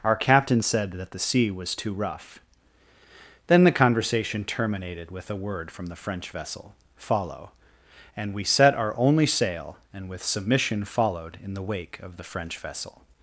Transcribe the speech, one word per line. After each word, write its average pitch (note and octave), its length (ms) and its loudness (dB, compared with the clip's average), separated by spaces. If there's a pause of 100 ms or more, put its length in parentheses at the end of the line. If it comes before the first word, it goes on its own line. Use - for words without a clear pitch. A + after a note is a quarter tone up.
Our A2 120 4
captain C3 480 4
said G#2 320 0
that F2+ 180 -8
the F#2+ 80 -12
sea A#2 320 2
was F#2 240 -6
too G#2+ 180 -6
rough. F#2+ 460 -8 (1080)
Then F3 160 8
the F3 80 10
conversation A2+ 720 2
terminated F#2 680 -4
with F#2 180 -10
a G#2 60 -4
word F#2+ 360 -6
from F2+ 160 -10
the E2+ 80 -10
French F2+ 360 -8
vessel: - 420 -10 (240)
"Follow," F2 540 -2 (640)
and G#2 180 -6
we G2+ 100 -4
set C#3 320 6
our A2 220 -4
only D3 280 6
sail E2+ 500 -2 (180)
and F#2+ 140 -12
with F#2 160 -10
submission G#2+ 640 0
followed F2 580 -2
in G2 100 -8
the G2 80 -6
wake F#2+ 400 -6
of F#2 160 -14
the F2 60 -14
French E2 340 -8
vessel. - 440 -12 (220)